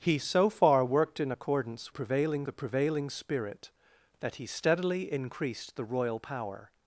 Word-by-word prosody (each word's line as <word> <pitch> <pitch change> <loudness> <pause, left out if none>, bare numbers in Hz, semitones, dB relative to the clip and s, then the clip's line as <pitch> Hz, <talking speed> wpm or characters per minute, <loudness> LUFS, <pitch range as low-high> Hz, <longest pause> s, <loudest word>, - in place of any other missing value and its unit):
He 165 -4 +3
so 185 +8 +4
far 155 -11 +7
worked 145 +7 +2
in 145 -4 0
accordance 125 -2 -3
prevailing 145 +2 -1
the 135 - -6
prevailing 140 +3 -1
spirit 115 -6 -5 0.5
that - - -5
he - - -10
steadily 180 +2 +1
increased 130 -1 -5
the 130 - -5
royal 120 -1 -2
power. 110 -9 -8
140 Hz, 150 wpm, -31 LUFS, 125-155 Hz, 0.5 s, far